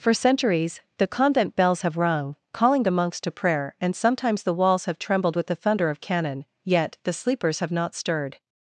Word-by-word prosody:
For 230 -1 +4
centuries 220 - +2 0.2
the 195 - +3
convent 265 +7 +2
bells 180 -1 +3
have 170 -3 -1
rung, 160 -4 0 0.2
calling 255 +4 +4
the 205 - +2
monks 175 -1 -1
to - - -3
prayer; 155 -4 -1
and 180 0 -1
sometimes 230 -2 +1
the 180 - -1
walls 185 +1 +2
have 175 -3 -4
trembled 190 -4 0
with 170 -1 -2
the 175 - -1
thunder 190 -2 +1
of 150 0 -7
cannon; 155 -7 -3 0.2
yet 180 -5 0
the 180 - -2
sleepers 170 - -1
have 175 -1 -3
not 170 0 -2
stirred. 150 -5 -3
180 Hz, 200 wpm, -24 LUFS, 165-210 Hz, 0.2 s, For